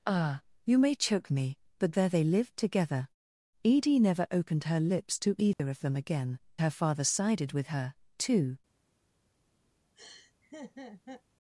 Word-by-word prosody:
Ah, 160 -9 0 0.2
you 245 +2 +5
may 280 +2 +5
choke 205 -7 0
me, 135 -1 -2 0.2
but 185 -4 0
there 190 +1 +3
they 175 -3 +2
lived 195 +10 +1
together. 170 - -1 0.6
Edie 280 +4 +5
never 185 -5 +4
opened 170 -4 -1
her 165 +1 0
lips 175 +4 -1
to 200 -1 +1
either 200 -9 +1
of 135 0 -8
them 140 -2 -2
again, 135 -3 -4 0.2
her 160 -1 +2
father 150 -2 -1
sided 200 -4 +1
with 140 -2 -3
her, 135 -3 -5 0.2
too. 160 - +1
165 Hz, 135 wpm, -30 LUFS, 140-205 Hz, 0.6 s, you